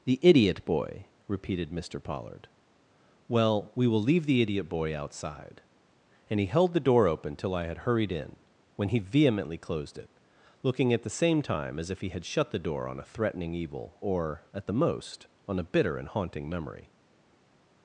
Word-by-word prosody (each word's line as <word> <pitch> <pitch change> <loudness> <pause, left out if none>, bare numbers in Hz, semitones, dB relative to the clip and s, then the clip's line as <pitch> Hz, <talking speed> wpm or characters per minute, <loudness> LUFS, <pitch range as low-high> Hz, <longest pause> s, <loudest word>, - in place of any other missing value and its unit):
"The 130 0 +2
idiot 110 - +8
boy!" - - -2 0.2
repeated 95 -4 -4
Mister 85 -2 -7
Pollard. - - -10 0.8
"Well, 110 -3 +2
we 125 - +3
will 110 -3 +4
leave 155 +9 +4
the 135 -5 +5
idiot 100 -4 0
boy 80 -2 -3
outside." 75 0 -10 0.7
And 105 - -1
he 100 - +2
held 175 - +4
the 170 - +4
door 130 -5 +6
open 75 -2 -2
till 95 +5 -4
I 85 -2 -2
had 85 0 -8
hurried 110 -1 +1
in, 90 - -7 0.4
when 100 -1 -1
he 125 - +2
vehemently 100 - +3
closed 75 -3 -7
it, - - -15 0.5
looking 130 -1 +2
at 115 - +2
the 110 - -5
same 160 +3 +3
time 70 - -4
as 85 +3 -5
if 95 - -7
he 100 - -4
had 90 -2 -9
shut - - 0
the - - -3
door 65 - -4
on 65 +1 -9
a 70 - -13
threatening 85 -2 -3
evil, 85 -2 -8
or, 85 -7 -3
at - - -9
the - - -3
most, - - -1 0.2
on 95 -2 -1
a 85 -1 -6
bitter - - +2
and - - -9
haunting 75 -1 -5
memory. 80 -4 -8
95 Hz, 190 wpm, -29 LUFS, 80-120 Hz, 0.8 s, idiot